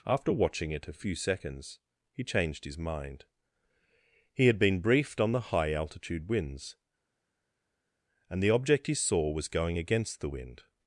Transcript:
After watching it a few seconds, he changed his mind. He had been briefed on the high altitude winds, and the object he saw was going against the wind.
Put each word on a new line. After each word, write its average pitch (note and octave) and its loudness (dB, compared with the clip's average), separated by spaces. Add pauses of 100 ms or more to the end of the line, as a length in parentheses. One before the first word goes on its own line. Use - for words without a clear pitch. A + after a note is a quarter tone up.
After - 0
watching E2 0
it D2+ -6
a D#2 -12
few F#2 -4
seconds, C#2+ -6 (320)
he B2+ -10
changed E2+ -2
his C#2+ -10
mind. D2+ -8 (1080)
He C3 6
had A2+ 6
been F#2+ 6
briefed B2+ 2
on A2 4
the B2 0
high D#2+ 2
altitude D#2+ -4
winds, D2 -4 (1500)
and F#2 -2
the G2+ 6
object C3 2
he D3+ -2
saw D#2 0
was D#2 -4
going E2+ 0
against A2 -2
the D2+ -4
wind. B1+ -10 (220)